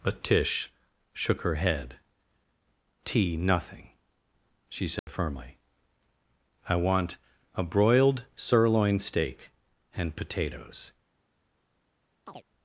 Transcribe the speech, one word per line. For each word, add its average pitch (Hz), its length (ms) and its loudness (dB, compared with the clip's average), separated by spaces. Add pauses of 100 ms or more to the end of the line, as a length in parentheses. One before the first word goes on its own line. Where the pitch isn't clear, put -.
But - 200 -2
Tish - 480 2 (420)
shook - 300 -2
her 82 120 0
head. 76 440 -2 (1040)
"Tea 87 320 0
nothing!" 90 540 -2 (760)
she - 200 -6
said - 240 -4
firmly. 69 480 -6 (1120)
"I 90 60 2
want 90 420 0 (380)
a 92 80 -2
broiled 120 600 4 (140)
sirloin 110 600 4
steak - 520 -4 (420)
and 85 220 -4
potatoes. - 760 -8 (1700)